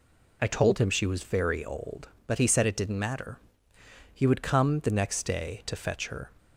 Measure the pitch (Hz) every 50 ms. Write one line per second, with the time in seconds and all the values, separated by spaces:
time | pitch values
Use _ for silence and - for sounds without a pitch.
0 | _ _ _ _ _ _ _ _ 127 113 - - 110 156 196 - 120 98 - -
1 | 107 92 92 87 - - - 95 87 85 82 80 - - 71 - - - - -
2 | - - - - _ - 117 - 127 117 - 127 110 110 101 - 101 98 101 98
3 | 104 113 131 - - - 120 - - - _ _ _ _ _ - - - - -
4 | - - - - 135 127 131 - - - 143 135 131 143 147 151 - 117 107 101
5 | 98 - - - - - 90 85 82 87 98 - - - - - - - 92 -
6 | - - - - 67 - - - _ _ _